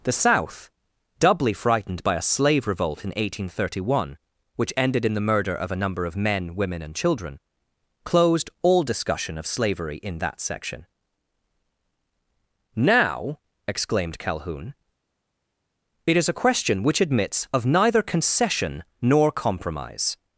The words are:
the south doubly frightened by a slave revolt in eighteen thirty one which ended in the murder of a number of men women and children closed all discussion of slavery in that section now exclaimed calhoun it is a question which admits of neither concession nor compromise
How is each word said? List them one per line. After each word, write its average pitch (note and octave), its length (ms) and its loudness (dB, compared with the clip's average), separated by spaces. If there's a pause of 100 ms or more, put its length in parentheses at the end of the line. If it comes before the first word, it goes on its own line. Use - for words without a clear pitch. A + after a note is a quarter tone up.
the B2+ 80 0
south - 600 0 (480)
doubly D#3 340 4
frightened G2+ 480 0
by F#2+ 140 2
a E2 80 -4
slave C#3 420 2
revolt F2 400 -2
in F#2+ 100 -4
eighteen G2+ 340 -4
thirty G2 460 -2
one D2+ 220 -4 (380)
which - 200 -2
ended C3 300 0
in G#2+ 80 2
the G#2+ 80 -2
murder G#2 340 0
of F#2 160 -6
a F#2 100 -2
number F#2 240 -2
of E2+ 120 -6
men G2 380 -2
women F2+ 260 -2
and D#2 120 -10
children G2+ 460 -2 (640)
closed E3+ 460 2 (140)
all F3+ 200 6
discussion F2+ 540 -4
of D#2+ 100 -8
slavery F2 500 -2
in F2 200 -8
that E2 240 -4
section - 460 -8 (1900)
now B2+ 600 2 (300)
exclaimed F#2 500 -2
calhoun E2 560 -6 (1300)
it E3 100 4
is E3+ 120 4
a F3 120 -4
question A2+ 440 2
which D3+ 160 2
admits C#3 520 0
of A#2+ 140 0
neither G#3 380 4
concession G#2 800 0 (180)
nor D3+ 300 6
compromise D#2 840 -4 (220)